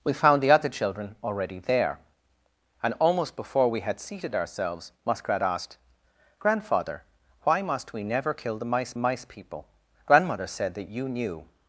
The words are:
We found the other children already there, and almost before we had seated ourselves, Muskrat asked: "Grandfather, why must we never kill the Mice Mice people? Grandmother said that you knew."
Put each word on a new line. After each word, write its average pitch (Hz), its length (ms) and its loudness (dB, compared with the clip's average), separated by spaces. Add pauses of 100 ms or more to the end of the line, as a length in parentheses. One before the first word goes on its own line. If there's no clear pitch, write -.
We 147 100 2
found 143 280 6
the 135 80 2
other 151 200 6
children 101 540 -4
already 98 360 -4
there, 90 400 0 (800)
and 117 180 0
almost 170 360 0
before 131 340 0
we 113 120 -2
had 101 180 -4
seated - 340 -10
ourselves, 85 600 -4 (120)
Muskrat 107 380 -2
asked: 90 340 -4 (640)
"Grandfather, 101 640 0 (400)
why 165 180 2
must 156 320 -6
we 107 100 -6
never 131 300 0
kill 113 260 -4
the 117 80 -6
Mice 123 320 -2
Mice 123 280 -2
people? 80 420 -14 (400)
Grandmother 143 400 6
said 92 300 -4
that 98 120 -8
you 120 200 -6
knew." 104 420 -4 (180)